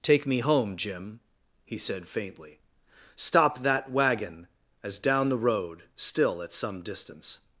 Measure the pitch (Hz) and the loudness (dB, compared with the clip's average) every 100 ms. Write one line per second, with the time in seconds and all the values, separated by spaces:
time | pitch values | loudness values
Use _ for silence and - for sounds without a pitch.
0 | - 147 139 127 127 147 107 92 98 90 | 6 4 4 0 4 2 2 -4 -6 -6
1 | 98 113 _ _ _ _ _ 107 - 95 | -12 -14 _ _ _ _ _ -2 -2 -2
2 | 87 117 98 82 78 73 _ _ _ - | -6 -6 -6 -12 -20 -20 _ _ _ -20
3 | - - - 170 151 127 135 135 135 131 | -16 0 4 6 4 2 0 0 0 2
4 | 135 113 98 82 87 _ _ _ 104 - | 2 2 -4 -10 -20 _ _ _ -8 -2
5 | 135 135 135 127 120 107 87 85 - - | 2 2 2 2 0 0 -4 -12 -18 -6
6 | - - 131 87 87 - 110 95 90 95 | -4 2 0 0 -2 -2 -2 -6 -6 -8
7 | - 76 - - _ _ | -8 -8 -6 -8 _ _